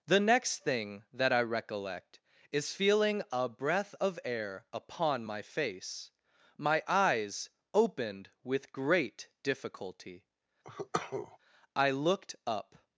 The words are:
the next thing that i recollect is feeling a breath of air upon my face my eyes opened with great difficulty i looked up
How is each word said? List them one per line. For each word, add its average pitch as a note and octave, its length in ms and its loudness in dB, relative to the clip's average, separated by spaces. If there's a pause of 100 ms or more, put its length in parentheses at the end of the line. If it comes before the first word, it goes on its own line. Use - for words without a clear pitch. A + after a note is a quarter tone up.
the F#3 120 6
next A3+ 400 4
thing G#2+ 440 -2 (100)
that B2+ 180 2
i B2 100 4
recollect G#2+ 760 -4 (320)
is C#3+ 240 -2
feeling G#3 480 2 (100)
a B2+ 180 0
breath D#3+ 500 -2
of F3+ 260 -2
air G#2+ 480 -6
upon C3 520 -2
my G#2+ 200 -8
face - 680 -6 (480)
my D3 280 2
eyes D3 640 2 (220)
opened A2+ 580 2 (120)
with C3 300 -2
great C#3 560 0 (140)
difficulty G2 840 -8 (1500)
i C#3 160 2
looked D3+ 440 0 (100)
up A2 300 -6 (220)